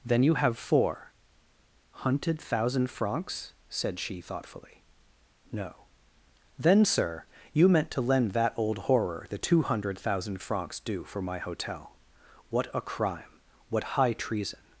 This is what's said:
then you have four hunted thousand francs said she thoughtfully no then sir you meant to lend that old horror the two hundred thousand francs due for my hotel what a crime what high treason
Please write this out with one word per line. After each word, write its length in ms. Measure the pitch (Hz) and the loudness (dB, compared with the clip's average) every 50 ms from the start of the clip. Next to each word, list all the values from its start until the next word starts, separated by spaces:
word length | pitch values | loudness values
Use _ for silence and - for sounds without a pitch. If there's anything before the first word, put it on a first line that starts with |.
| _ | _
then 200 | 120 120 120 127 | 2 4 4 6
you 120 | 151 160 | 4 4
have 220 | 127 143 127 113 | 4 2 0 0
four 560 | - - - 160 139 107 85 78 - - - _ _ _ _ _ _ _ _ _ _ _ _ _ _ _ _ | -2 -2 2 2 4 4 2 -2 -6 -14 -20 _ _ _ _ _ _ _ _ _ _ _ _ _ _ _ _
hunted 500 | _ - - 131 127 143 - 165 165 151 | _ -4 -2 0 0 0 0 -2 -4 -4
thousand 480 | - - 123 110 113 123 131 131 127 123 | -2 -2 0 0 2 2 2 0 0 -2
francs 640 | - - 117 101 110 151 185 - - - - - _ _ _ _ | -2 -2 -2 -2 -2 -4 -4 -6 -8 -10 -10 -12 _ _ _ _
said 300 | - - - 107 90 - | -6 -4 -4 -4 -4 -4
she 220 | - - 92 87 | -8 -8 -8 -10
thoughtfully 640 | - - 95 87 - - - - - - - _ _ _ _ _ _ _ _ _ _ _ _ _ _ - | -8 -8 -10 -10 -10 -12 -16 -16 -18 -18 -20 _ _ _ _ _ _ _ _ _ _ _ _ _ _ -10
no 340 | - 107 98 85 - - - _ _ _ _ _ _ _ _ _ _ _ _ _ _ | -8 -6 -6 -8 -10 -16 -20 _ _ _ _ _ _ _ _ _ _ _ _ _ _
then 280 | - 120 160 196 214 214 | 2 4 6 6 8 6
sir 400 | - - - 98 85 82 82 - _ - - - - - | 6 4 2 0 0 -4 -10 -14 _ -20 -20 -20 -4 4
you 160 | - 170 190 | 4 6 6
meant 220 | 180 160 - - | 6 4 2 0
to 100 | - 139 | -4 -2
lend 300 | 120 120 135 131 123 101 | 2 2 2 4 2 2
that 220 | 95 117 113 113 - | 2 0 0 0 0
old 220 | - 110 107 110 - | 0 0 0 -2 -2
horror 480 | - - 135 120 104 90 85 82 - - | 2 4 4 4 4 0 -4 -8 -8 -8
the 80 | 107 | -6
two 240 | 95 - - 170 165 | -6 0 2 4 4
hundred 380 | 135 - 127 107 101 101 98 - | 4 2 -2 -2 -2 -4 -6 -4
thousand 420 | - 113 101 95 87 104 98 92 | -2 -2 -2 -2 -2 -4 -6 -8
francs 380 | - - 113 95 87 82 - - | -4 -4 -4 -4 -4 -6 -8 -8
due 240 | - 120 104 90 82 | -6 -4 -4 -4 -6
for 180 | - - 101 | -6 -6 -6
my 160 | 95 90 92 | -4 -4 -4
hotel 600 | 87 - 90 85 - - - 92 78 73 - - _ _ _ _ _ - - - - _ _ | -6 -6 -8 -6 -6 -6 -8 -8 -10 -12 -18 -20 _ _ _ _ _ -20 -20 -20 -20 _ _
what 180 | 113 120 127 - - | -2 -2 -2 -2 -6
a 80 | 135 | -6
crime 600 | - - - - 110 98 87 80 - - - - _ _ _ _ _ _ | -6 -6 -2 -2 -2 -2 -2 -6 -12 -18 -20 -20 _ _ _ _ _ _
what 140 | 110 110 - - - | -2 -2 -2 0 2
high 180 | 139 135 123 113 | 2 2 2 2
treason 480 | - - - 113 104 101 - - - - _ _ _ | -2 -4 -4 -4 -4 -4 -6 -8 -12 -20 _ _ _